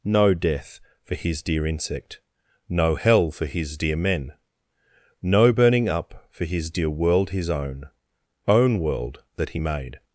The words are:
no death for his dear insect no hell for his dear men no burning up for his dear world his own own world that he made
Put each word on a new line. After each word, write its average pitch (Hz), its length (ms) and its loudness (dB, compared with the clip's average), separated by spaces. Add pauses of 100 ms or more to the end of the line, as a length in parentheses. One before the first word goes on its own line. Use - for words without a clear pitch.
no 104 300 4
death 82 460 -4 (240)
for - 120 -6
his 80 260 -4
dear 78 240 -2
insect 78 540 -8 (480)
no 85 280 2
hell 92 380 4
for 78 140 -6
his 76 320 -6
dear 78 180 -2
men 82 380 -4 (880)
no 101 300 4
burning 120 400 4
up - 400 -6
for - 140 -8
his 80 260 -4
dear 80 200 -2
world 85 400 2
his 87 200 -4
own 69 360 -6 (640)
own 113 320 4
world 64 440 -4 (120)
that - 140 -4
he - 100 -6
made 73 420 -6 (160)